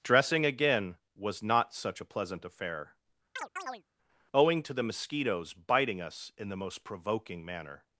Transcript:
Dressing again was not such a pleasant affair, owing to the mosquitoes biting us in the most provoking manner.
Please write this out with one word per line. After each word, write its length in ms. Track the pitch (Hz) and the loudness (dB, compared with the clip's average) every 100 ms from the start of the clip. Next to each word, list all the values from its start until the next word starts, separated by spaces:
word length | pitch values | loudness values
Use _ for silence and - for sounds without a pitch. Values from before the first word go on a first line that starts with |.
Dressing 440 | - 123 - 160 151 | 8 6 6 2 2
again 500 | 143 147 117 92 85 _ | 4 4 4 0 -8 _
was 280 | - 104 95 | -6 -6 -4
not 320 | 107 117 - | 2 4 2
such 260 | - 101 - | -4 -6 -6
a 40 | |
pleasant 380 | - 107 92 90 | -8 -6 -4 -6
affair, 520 | 87 _ 90 80 76 _ _ _ _ - 285 370 349 233 _ _ _ _ _ | -10 _ -6 -6 -10 _ _ _ _ -12 -12 -10 -10 -12 _ _ _ _ _
owing 300 | 139 156 165 | 4 6 4
to 100 | 147 | -2
the 100 | 127 | -4
mosquitoes 720 | 117 - - 147 127 90 82 | -4 -4 -6 -2 -2 -2 -6
biting 480 | 90 - 127 131 92 | -14 2 2 2 -2
us 320 | 82 - - - | -6 -8 -16 -12
in 100 | 104 | -8
the 80 | 95 | -6
most 300 | 95 - | -6 -8
provoking 580 | - 98 90 110 - 87 | -12 -8 -2 -4 -4 -12
manner. 400 | 82 87 76 71 _ | -10 -10 -10 -14 _